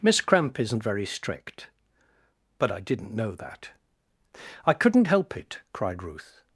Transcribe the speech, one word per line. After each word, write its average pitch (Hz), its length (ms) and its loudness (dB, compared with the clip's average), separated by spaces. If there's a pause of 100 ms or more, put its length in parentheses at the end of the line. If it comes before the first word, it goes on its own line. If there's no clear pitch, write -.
Miss 214 200 4
Cramp 160 380 2
isn't 113 220 0
very 101 240 -2
strict." - 640 -10 (880)
"But 123 140 2
I 92 80 -6
didn't 104 340 -4
know 107 200 -4
that. - 380 -14 (960)
I 160 80 6
couldn't 240 320 6
help 190 320 2
it," - 240 -14 (120)
cried 90 280 -4
Ruth. 78 400 -14 (140)